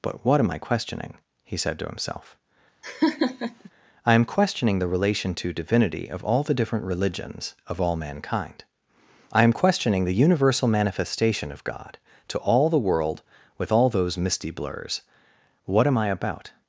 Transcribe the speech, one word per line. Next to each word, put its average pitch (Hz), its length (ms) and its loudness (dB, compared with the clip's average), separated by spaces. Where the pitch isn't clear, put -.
"But - 240 -6
what 139 140 4
am 117 100 2
I 80 100 -4
questioning?" - 580 -6
he - 120 -8
said 78 240 -4
to 80 60 -6
himself. - 500 -12
"I 117 80 4
am 117 140 6
questioning 117 540 0
the 90 80 -2
relation 92 480 0
to 90 180 -4
Divinity 87 540 0
of 92 140 -10
all 120 200 0
the 147 120 -2
different 117 300 -2
religions 92 720 -4
of 87 140 -6
all 87 160 0
mankind. 76 680 -8
I 113 120 6
am 117 100 6
questioning 110 500 2
the 92 100 0
universal 135 540 4
manifestation 104 840 0
of 69 120 -14
God - 320 -10
to - 100 -6
all 127 300 2
the 160 100 2
world 82 440 0
with 92 160 -2
all 120 160 6
those 90 300 0
misty 87 320 -2
blurs. 71 500 -8
What 104 220 4
am 139 100 2
I 107 120 0
about? 92 420 -4